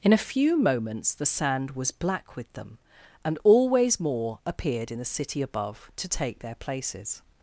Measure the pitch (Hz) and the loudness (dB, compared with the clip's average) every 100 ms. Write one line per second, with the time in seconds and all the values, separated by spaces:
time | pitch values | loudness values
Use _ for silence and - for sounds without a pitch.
0 | 202 214 - 262 294 339 180 127 110 110 | 6 4 4 0 2 4 2 2 -2 -4
1 | - - 147 - 147 131 135 131 127 - | -6 -4 -4 -2 -2 -2 -4 -6 -6 -4
2 | 170 190 - - 117 - 107 110 _ - | -4 -4 -8 -14 -12 -12 -14 -18 _ -20
3 | - _ 160 156 214 226 254 254 247 - | -20 _ -4 4 8 8 8 4 2 2
4 | 160 120 113 110 - - 160 117 113 117 | 0 0 -2 -4 -8 -4 -4 -2 -4 -8
5 | 123 - 143 147 131 107 104 104 - - | -8 -6 -6 -4 -4 -4 -6 -8 -16 -12
6 | 180 - 135 - 117 113 - 131 - 92 | -6 -2 -4 -6 -12 -10 -8 -6 -6 -10
7 | 104 - _ _ | -12 -12 _ _